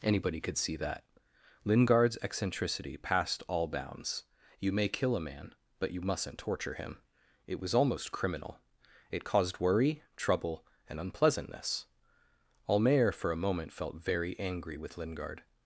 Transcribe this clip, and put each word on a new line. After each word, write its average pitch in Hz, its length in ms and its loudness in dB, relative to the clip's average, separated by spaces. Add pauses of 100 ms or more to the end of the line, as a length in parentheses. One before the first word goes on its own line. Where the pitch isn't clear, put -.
Anybody 92 380 2
could - 160 -4
see - 200 -2
that. 76 260 -4 (600)
Lingard's 117 600 6
eccentricity - 760 -4
passed - 500 0
all 85 200 0
bounds. 71 560 -6 (360)
You 98 120 0
may 101 180 0
kill 127 260 0
a 90 60 0
man, 73 320 -8 (260)
but 92 120 -2
you 90 100 -4
mustn't 95 380 -2
torture - 340 -4
him. - 240 -8 (500)
It 87 120 -4
was 90 140 -4
almost 120 380 2
criminal. - 480 -4 (520)
It 85 120 -2
caused 92 360 2
worry, 117 440 4 (120)
trouble, 85 480 0 (260)
and 76 100 -8
unpleasantness.... - 840 0 (840)
Almayer 117 440 6
for - 180 -2
a 82 140 -2
moment 87 280 -2
felt 80 280 -6
very 87 380 -2
angry 87 380 -4
with 78 200 -10
Lingard. 78 440 -8 (240)